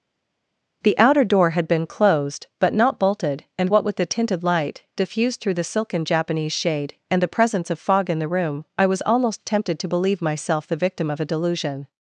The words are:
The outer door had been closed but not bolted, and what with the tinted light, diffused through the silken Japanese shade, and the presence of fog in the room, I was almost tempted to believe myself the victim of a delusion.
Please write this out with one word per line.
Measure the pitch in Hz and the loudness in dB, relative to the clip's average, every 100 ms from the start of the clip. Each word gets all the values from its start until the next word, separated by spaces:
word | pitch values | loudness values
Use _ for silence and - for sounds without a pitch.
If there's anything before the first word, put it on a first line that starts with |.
| _ _ _ _ _ _ _ _ | _ _ _ _ _ _ _ _
The | - - | 0 4
outer | 240 294 | 4 4
door | 214 196 170 | 4 4 4
had | 165 160 | 2 0
been | 165 165 | 0 -2
closed | - 208 156 143 - - _ | 2 4 4 0 -8 -18 _
but | 185 | 0
not | 202 247 269 | 2 0 2
bolted, | 196 208 151 143 _ - | 0 0 -4 -4 _ -4
and | 185 | 0
what | 208 | 2
with | 214 202 | 0 -2
the | |
tinted | 175 - 226 175 | -4 -2 -2 -2
light, | 175 175 143 - _ | 0 0 -2 -8 _
diffused | - 190 220 240 - | -6 -4 0 -2 -2
through | 208 | -4
the | 175 | -2
silken | 170 220 220 175 | -2 -4 -4 -4
Japanese | 156 160 160 160 156 | 0 -2 0 -4 -4
shade, | - 175 151 143 _ _ | -2 -2 -2 -6 _ _
and | 185 | 0
the | 175 | 0
presence | - 226 190 170 | 2 0 0 -4
of | 160 | -4
fog | - 196 180 | 0 0 0
in | 160 | -2
the | 156 | -2
room, | 180 165 143 - - | -2 -2 -4 -8 -2
I | 190 | 0
was | 190 | 0
almost | - 240 247 - | 0 2 0 -4
tempted | - 208 208 160 | -2 -2 -2 -4
to | 175 | -2
believe | 175 190 202 | 0 0 0
myself | 160 151 - 156 - | -2 -4 -2 -2 -2
the | 156 | -2
victim | 185 - 160 | -2 -2 -4
of | 147 | -2
a | |
delusion. | 151 160 175 175 151 139 139 _ | -4 -2 -2 -2 -4 -6 -12 _